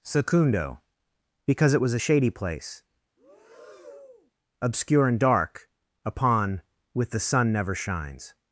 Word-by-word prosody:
Secundo, 135 - +1 0.6
because 140 +1 +3
it 150 - +3
was 125 -2 0
a - - 0
shady 130 +1 +3
place, - - -9 1.8
obscure 135 +3 +2
and 120 -2 +1
dark, 130 -4 +1 0.4
upon 110 -8 0 0.3
with 125 -2 -2
the 110 - -4
sun 120 -1 +2
never 100 -3 -2
shines. 75 -10 -7
120 Hz, 115 wpm, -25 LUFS, 100-135 Hz, 1.8 s, because